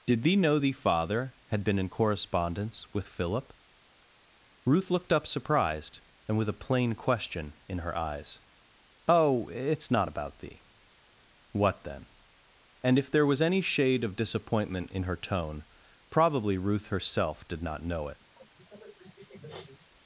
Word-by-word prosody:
"Did 120 -2 +3
thee 165 +5 +5
know 160 -7 +5
thee 140 -2 +3
father 120 0 0
had 105 -2 -1
been 100 -1 +1
in 95 -1 -2
correspondence 100 -1 -1
with 100 -1 -4
Philip?" 110 +10 -4 1.1
Ruth 180 +8 +3
looked 180 -1 0
up 155 -2 +4
surprised 95 - 0 0.3
and 110 0 +1
with 110 -1 0
a 105 - -5
plain 125 -3 +1
question 90 - -2
in 90 -2 -5
her 85 0 -5
eyes. 75 -3 -6 0.7
"Oh, 150 -9 +5
it's 150 +4 -2
not 115 -8 +3
about 80 - -8
thee." - - -15 0.9
"What - - +1
then?" - - -12 0.7
and 125 +1 +5
if 140 -1 0
there 150 0 +5
was 140 -1 +3
any 180 +4 +4
shade 130 -7 +3
of 95 -5 -4
disappointment 105 -4 -1
in 95 -1 -4
her 90 -1 -3
tone, 80 -4 -4 0.5
probably 135 - +3
Ruth 100 +2 -2
herself 95 -4 -1
did 85 -1 -7
not 75 -3 -6
know 80 -3 -4
it. - - -13
110 Hz, 145 wpm, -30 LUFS, 90-135 Hz, 1.1 s, thee